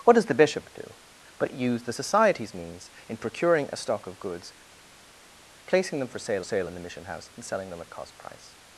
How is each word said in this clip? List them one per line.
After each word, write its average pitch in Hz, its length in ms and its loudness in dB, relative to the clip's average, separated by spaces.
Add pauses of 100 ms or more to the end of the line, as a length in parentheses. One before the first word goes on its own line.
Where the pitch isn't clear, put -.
What 233 120 10
does 226 100 6
the 262 100 0
bishop - 380 4
do, - 220 -14 (420)
but - 160 -2
use 123 300 0
the 120 100 -6
Society's 196 600 2
means 87 360 -12 (200)
in 113 80 -6
procuring 160 540 2
a - 60 -6
stock - 300 -4
of 92 120 -12
goods, 87 340 -8 (1120)
placing 185 340 0
them 127 100 -4
for 107 100 -10
sale 98 240 -2
sale 92 240 -2
in 85 80 -10
the 90 60 -10
Mission 87 240 -12
House, 85 320 -12
and 120 100 -14
selling 95 240 -6
them 85 120 -10
at - 80 -14
cost - 280 -14
price. - 380 -18 (220)